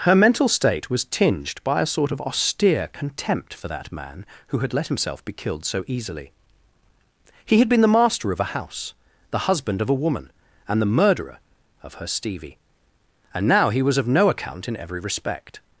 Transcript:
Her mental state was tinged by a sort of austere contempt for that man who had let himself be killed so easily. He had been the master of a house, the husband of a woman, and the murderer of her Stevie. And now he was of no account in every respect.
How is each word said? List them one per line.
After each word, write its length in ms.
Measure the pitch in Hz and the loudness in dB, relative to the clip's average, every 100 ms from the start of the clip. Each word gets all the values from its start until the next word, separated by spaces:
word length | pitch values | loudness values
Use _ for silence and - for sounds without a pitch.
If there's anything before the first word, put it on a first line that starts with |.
Her 140 | 180 | 6
mental 320 | 190 214 240 269 | 6 6 4 0
state 420 | - 123 80 - | 2 2 0 -2
was 160 | 127 | -4
tinged 580 | - - 185 85 71 - | -4 2 2 2 -6 -6
by 160 | - 151 | -2 0
a 120 | 160 | 0
sort 200 | - 143 | -2 -2
of 80 | 139 | -4
austere 680 | 127 - - - 202 131 80 | -4 -2 -4 2 2 2 -2
contempt 600 | - 143 - - 147 - | -6 -8 -6 -2 -2 -4
for 140 | - 80 | -12 -8
that 240 | 76 - | -8 -8
man 340 | 78 69 73 104 - _ | -10 -10 -14 -16 -20 _
who 100 | 120 | -4
had 160 | 123 | -2
let 140 | 131 160 | -4 -2
himself 360 | 135 - 69 | -4 -4 -6
be 80 | - | -10
killed 320 | - 110 80 | -8 -6 -6
so 200 | - 98 | -4 -6
easily. 460 | 92 127 110 78 69 _ _ _ _ _ _ _ _ _ _ _ | -4 -6 -6 -10 -12 _ _ _ _ _ _ _ _ _ _ _
He 140 | - 214 | 2 4
had 100 | 240 | 6
been 120 | 233 | 6
the 160 | 220 226 | 6 6
master 340 | 233 - 101 | 4 2 -4
of 80 | 92 | -2
a 160 | 98 | -2
house, 400 | 139 95 - - _ _ _ _ | -4 -8 -12 -12 _ _ _ _
the 160 | 110 | -4
husband 340 | - 170 120 95 | 0 0 0 -2
of 120 | 107 | 0
a 100 | 135 | 0
woman, 300 | 160 107 67 _ _ _ - | 0 -4 -8 _ _ _ -2
and 140 | 107 | 0
the 140 | 104 | 2
murderer 420 | 120 202 175 67 60 _ _ _ _ | 4 4 2 -4 -14 _ _ _ _
of 120 | - | -18
her 120 | - 87 | -12 -8
Stevie. 500 | - 110 92 73 - _ _ _ _ _ _ _ | -6 -6 -8 -12 -18 _ _ _ _ _ _ _
And 160 | 90 104 | 0 4
now 220 | 202 139 | 4 4
he 140 | 120 | 2
was 160 | 131 135 | 2 2
of 80 | 117 | 2
no 200 | 143 202 | 4 4
account 400 | - - 80 110 | 0 -8 -10 -8
in 80 | |
every 240 | 113 87 90 | -8 -6 -6
respect. 600 | 95 - - 82 - - _ _ | -6 -6 -6 -8 -12 -20 _ _